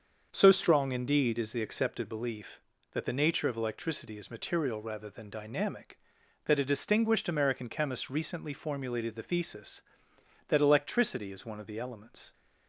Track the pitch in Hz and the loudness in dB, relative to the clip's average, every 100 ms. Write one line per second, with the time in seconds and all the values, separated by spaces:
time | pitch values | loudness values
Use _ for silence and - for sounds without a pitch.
0 | _ _ _ - 196 196 - 147 139 127 | _ _ _ 8 8 8 6 4 4 -2
1 | 123 147 123 113 107 120 107 - 127 - | 2 2 2 0 -2 -2 -4 -2 -2 -2
2 | 110 110 120 107 - - _ _ _ 127 | -6 -4 -4 -6 -12 -20 _ _ _ -6
3 | 127 127 151 - 143 113 110 - 165 151 | -4 0 0 0 -2 0 -4 -2 -4 -4
4 | 113 104 - 117 - 170 143 107 110 107 | -6 -12 -10 -8 -2 0 0 -2 -6 -8
5 | 107 - 107 110 107 135 202 107 - - | -8 -12 -10 -10 -8 -4 -4 -4 -14 -20
6 | _ _ _ _ - 143 135 143 - 214 | _ _ _ _ 2 2 2 0 2 2
7 | 220 220 - 156 143 127 120 - 147 127 | 4 2 0 2 2 0 -4 -4 -2 -2
8 | - 139 156 165 156 139 156 143 131 120 | -2 -2 -2 -4 -6 -6 -4 -4 -2 -2
9 | 113 107 - 175 165 104 101 - _ _ | -2 -6 -2 -2 -2 -6 -10 -12 _ _
10 | _ _ _ _ - 147 143 147 - - | _ _ _ _ 0 4 6 6 4 0
11 | 233 120 101 98 113 107 104 107 127 107 | 0 0 -6 -8 -8 -10 -8 -6 -6 -10
12 | 113 - - _ _ _ | -14 -14 -14 _ _ _